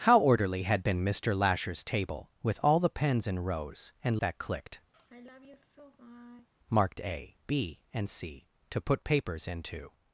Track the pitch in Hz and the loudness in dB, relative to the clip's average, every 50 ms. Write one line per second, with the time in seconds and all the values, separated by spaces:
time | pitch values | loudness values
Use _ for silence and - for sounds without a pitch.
0 | - 220 247 220 - 139 123 107 104 92 92 92 92 92 110 98 90 113 95 87 | 8 8 6 8 8 6 6 6 4 0 0 -2 2 2 0 2 2 0 2 2
1 | 90 98 101 - - 117 101 95 98 95 92 - - 95 85 - - - - 107 | 2 2 0 0 0 0 2 4 4 4 4 2 -2 -6 -6 -8 -6 -4 -2 -2
2 | 95 - 80 73 - _ _ _ - 113 104 - - 147 151 175 180 165 _ - | -2 -2 -6 -10 -10 _ _ _ -2 -2 -2 2 4 4 4 4 2 0 _ 0
3 | 151 147 127 117 107 107 92 92 90 92 87 80 76 71 - - - - _ _ | 0 0 0 0 -2 -2 -4 -2 -2 -2 -2 -4 -4 -8 -10 -10 -12 -12 _ _
4 | - 123 113 107 - 90 - _ - - 90 73 - - - - _ _ _ _ | -4 -2 -2 0 -2 -4 -4 _ -6 -6 -6 -6 -6 -14 -20 -20 _ _ _ _
5 | _ _ 233 247 240 254 254 262 269 277 277 262 - _ _ 285 285 277 247 _ | _ _ -20 -20 -20 -20 -20 -20 -20 -20 -20 -20 -20 _ _ -20 -20 -20 _ _
6 | 240 233 240 240 240 240 240 247 240 _ _ _ _ _ 113 110 98 92 - - | -20 -20 -20 -20 -20 -20 -20 -20 -20 _ _ _ _ _ 4 4 4 2 -2 -8
7 | - 92 85 71 65 - _ _ _ - 143 143 107 82 73 _ _ _ - 117 | -8 -6 -6 -8 -10 -14 _ _ _ -4 -2 -2 -2 -4 -8 _ _ _ -6 -6
8 | 104 95 - - - 82 71 65 _ _ _ _ _ _ - 104 - - 139 - | -4 -4 -4 -6 -6 -8 -12 -14 _ _ _ _ _ _ -8 -6 -2 -2 -2 -2
9 | _ - 156 143 - - 82 80 - - 87 82 82 - - 78 71 - _ _ | _ 0 0 0 0 -4 -8 -8 -6 -8 -8 -8 -8 -10 -10 -12 -12 -14 _ _
10 | _ _ | _ _